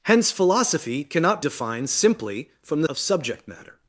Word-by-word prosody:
Hence 225 +2 +5
philosophy 185 - +1
cannot 170 +8 +1
defined 125 -2 -5
simply 205 - +1
from 155 0 -3
the 160 - +1
of 140 - -9
subject 165 - -2
matter. - - -19
160 Hz, 155 wpm, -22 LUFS, 130-200 Hz, -, Hence